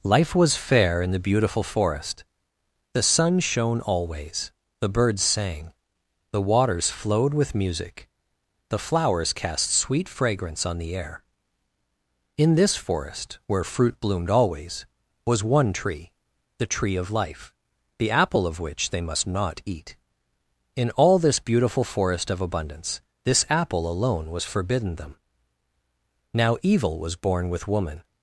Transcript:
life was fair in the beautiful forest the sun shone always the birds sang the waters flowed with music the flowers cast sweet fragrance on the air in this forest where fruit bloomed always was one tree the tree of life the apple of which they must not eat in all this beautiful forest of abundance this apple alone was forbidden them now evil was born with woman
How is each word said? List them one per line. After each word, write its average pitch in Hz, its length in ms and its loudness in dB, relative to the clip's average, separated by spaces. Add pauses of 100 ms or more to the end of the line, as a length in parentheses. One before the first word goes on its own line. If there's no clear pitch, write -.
life 120 300 4
was 170 240 4
fair 90 460 2
in 90 80 0
the 92 80 0
beautiful 104 420 0
forest 85 600 -2 (720)
the 127 100 0
sun 170 360 4
shone 117 420 0
always 82 680 -4 (280)
the 107 100 -2
birds 107 320 0
sang 82 520 -2 (580)
the 104 100 0
waters 104 480 2
flowed 113 460 0
with 147 180 0
music 92 560 -4 (600)
the 107 100 -2
flowers 120 520 0
cast - 400 -4
sweet - 380 -2
fragrance 92 560 -4
on 85 140 -4
the 82 160 -6
air 76 260 -8 (1120)
in 160 200 4
this 190 200 4
forest - 680 -6
where 95 180 0
fruit - 360 2
bloomed 95 320 -2
always 87 560 0 (360)
was 117 200 0
one 120 280 2
tree 85 400 -6 (460)
the 113 80 -2
tree 101 300 -2
of 90 160 -4
life - 420 -4 (460)
the 110 100 0
apple 110 380 2
of 82 120 -6
which 78 300 -6
they 90 120 -4
must - 260 -4
not 92 400 -4
eat 87 280 -10 (800)
in 120 140 0
all 180 280 6
this 160 220 4
beautiful 120 420 2
forest 92 480 0
of 92 100 -2
abundance 80 600 -6 (240)
this 127 240 2
apple 95 420 0
alone 87 400 0
was 85 140 -6
forbidden 101 500 -2
them 76 220 -12 (1160)
now 117 300 4
evil 113 380 2
was 82 160 -4
born 90 320 0
with 87 180 -4
woman 92 380 -2 (180)